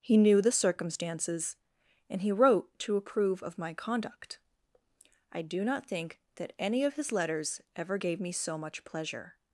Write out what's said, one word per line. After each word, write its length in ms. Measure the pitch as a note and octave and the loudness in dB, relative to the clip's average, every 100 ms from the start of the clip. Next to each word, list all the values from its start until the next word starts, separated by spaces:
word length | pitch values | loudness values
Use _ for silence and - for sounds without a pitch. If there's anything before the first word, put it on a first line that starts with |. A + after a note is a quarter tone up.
He 160 | - G#3+ | 6 6
knew 240 | G#3+ G3+ | 8 8
the 100 | G3+ | 6
circumstances, 1040 | - F#3+ F3 F3 - E3+ E3 - E3+ - - _ _ _ _ _ | 2 2 0 -6 -4 -6 -4 -4 -4 -6 -8 _ _ _ _ _
and 120 | F#3+ | -4
he 100 | G#3 | -2
wrote 460 | G3 B3+ F3+ - _ | 6 6 6 2 _
to 180 | - G3+ | -2 -2
approve 460 | G3+ - G3 F#3 | 0 0 0 0
of 140 | - E3+ | -6 -8
my 160 | E3 | -8
conduct. 640 | D#3+ - A#3 G#3+ - - - _ _ _ _ _ _ _ _ _ | -8 -4 -2 -4 -10 -18 -18 _ _ _ _ _ _ _ _ _
I 120 | E3+ | -10
do 200 | D#3+ F3+ | -6 -4
not 220 | G#3+ C4+ | -2 -4
think 340 | - F3 E3 - _ | -4 -8 -6 -12 _
that 180 | - - - | -12 -12 -6
any 260 | G3 A#3+ | -2 0
of 120 | C#4+ | 0
his 160 | C#4+ D4 | -2 -4
letters 500 | G3+ E3 D#3 D#3 - _ | -2 0 -2 -4 -8 _
ever 220 | - E3+ G3 | -10 -4 -2
gave 240 | F3+ E3+ | -2 -2
me 120 | F3 | -4
so 260 | F3 - D#3+ | -4 -6 -6
much 260 | D#3 - - | -8 -12 -10
pleasure. 500 | D#3+ D#3 A#2+ - _ _ | -8 -8 -10 -14 _ _